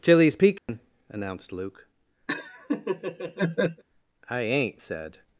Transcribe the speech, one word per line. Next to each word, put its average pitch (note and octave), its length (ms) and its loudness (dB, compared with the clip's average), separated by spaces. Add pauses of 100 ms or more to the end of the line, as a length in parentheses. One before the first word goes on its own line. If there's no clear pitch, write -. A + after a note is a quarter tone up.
"Tilly's E3 340 6
peekin'," F#3+ 460 0 (300)
announced G2 420 -10
Luke. F#2 380 -12 (2500)
"I B2 120 -4
ain't," A#2 400 -2
said D#2+ 400 -12 (200)